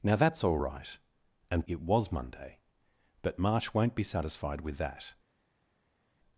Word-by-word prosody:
Now, 105 +1 +5
that's 160 +3 +5
all 85 -5 +4
right, 75 - -4 0.5
and 85 -2 0
it 85 -2 -5
was 100 +5 +2
Monday, 65 +1 -8 0.6
but - - -2
March 105 +6 +1
won't 115 +2 +3
be 105 - +1
satisfied 80 -6 -2
with 75 -4 -7
that. - - -6
90 Hz, 140 wpm, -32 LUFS, 80-110 Hz, 0.6 s, Now